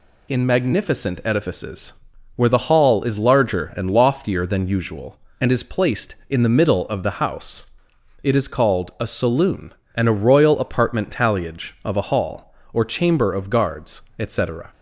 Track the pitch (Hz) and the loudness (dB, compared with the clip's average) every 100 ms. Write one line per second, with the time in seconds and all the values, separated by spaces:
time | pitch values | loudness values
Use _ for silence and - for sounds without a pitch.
0 | _ _ _ 131 127 123 127 175 214 135 | _ _ _ -2 2 0 2 0 0 -2
1 | 95 90 110 107 92 - - - - - | -2 -4 -2 -2 -4 -8 -10 -10 -14 -14
2 | - - - - 120 120 - 160 139 104 | -20 -20 -16 0 2 2 4 4 6 4
3 | 120 104 113 139 120 92 78 - 92 107 | 0 0 4 4 2 -2 -4 -6 0 4
4 | 131 135 - 92 90 98 92 95 85 76 | 4 2 -4 -2 0 -2 0 -2 -4 -12
5 | 65 - - _ 123 123 - - 185 107 | -14 -16 -20 _ 0 0 -2 0 0 0
6 | - - - 131 117 123 170 95 - 101 | -8 -16 -4 0 4 4 4 2 0 -4
7 | 95 - 131 71 - - - - _ _ | -4 -4 -6 -4 -8 -8 -12 -20 _ _
8 | _ - 139 135 135 - 110 92 90 - | _ -6 0 0 0 0 0 0 -4 -6
9 | 127 - 123 123 185 85 76 - _ - | -4 0 0 2 0 -2 -10 -20 _ 0
10 | 117 104 113 139 151 151 127 - 110 113 | 2 2 4 6 6 2 -2 0 0 0
11 | 101 - 117 101 85 80 - _ 110 101 | -6 -2 0 0 -4 -10 -16 _ -4 -4
12 | - 131 80 - - - - - 113 - | -2 -2 -2 -8 -18 -20 -6 -2 -2 0
13 | 175 165 104 95 95 117 92 76 80 - | 2 2 0 -2 -2 0 0 -4 -10 -12
14 | - - 107 - 85 82 - _ | -14 -10 -4 -2 -2 -6 -16 _